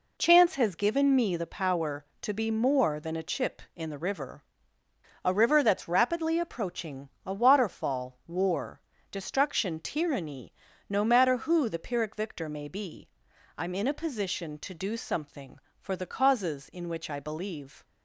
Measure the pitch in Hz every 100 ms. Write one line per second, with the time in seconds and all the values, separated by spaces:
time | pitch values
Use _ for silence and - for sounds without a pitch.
0 | _ _ - 349 349 - 220 170 208 233
1 | 277 269 220 170 165 - 190 175 156 147
2 | _ _ - 202 220 220 247 285 175 151
3 | 160 165 160 - 247 - - - 160 143
4 | 170 180 131 135 _ _ _ _ _ _
5 | _ _ 180 185 233 302 240 185 - 175
6 | 240 330 320 330 339 - 190 - 165 135
7 | 139 _ 185 196 240 277 214 - 147 131
8 | 127 _ - 175 190 156 117 - _ _
9 | _ 196 - 269 285 - 196 160 - 302
10 | 339 240 156 135 - _ _ _ _ 196
11 | 214 240 262 254 262 339 240 165 - 240
12 | 214 - 214 - 156 151 147 190 196 127
13 | - _ _ _ _ - 175 180 233 294
14 | 320 233 190 - 160 151 - 165 190 226
15 | - 180 147 - 135 - _ _ - 185
16 | 185 - 269 254 185 143 - 180 175 165
17 | - 147 143 156 202 156 139 - _ _